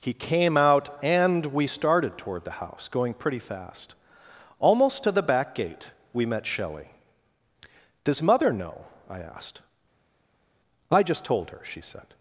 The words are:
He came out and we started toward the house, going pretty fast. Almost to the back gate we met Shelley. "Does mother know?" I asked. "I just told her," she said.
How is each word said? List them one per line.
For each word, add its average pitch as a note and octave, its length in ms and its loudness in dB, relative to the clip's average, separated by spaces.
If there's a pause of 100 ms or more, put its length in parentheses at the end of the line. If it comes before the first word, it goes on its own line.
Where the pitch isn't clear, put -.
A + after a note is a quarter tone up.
He B2+ 120 -4
came E3 440 2
out C#3+ 460 4
and F3 440 2
we C#3+ 200 0
started D#3 520 0
toward F2+ 280 -8
the - 180 -10
house, - 260 -14
going B2 260 -2
pretty B2+ 260 -4
fast. - 540 -14 (680)
Almost A#3+ 420 4
to G#3+ 80 2
the F#3 120 2
back C#3+ 320 0
gate F2 340 -6 (240)
we A#2+ 140 0
met A2 180 -4
Shelley. D#2 440 -8 (1160)
"Does D3 160 0
mother A3+ 320 4
know?" F2+ 320 -8 (240)
I F#2 120 -10
asked. - 400 -16 (1300)
"I F#3+ 140 6
just E3 220 -2
told G2+ 240 0
her," - 160 -16
she - 160 -14
said. - 260 -16 (120)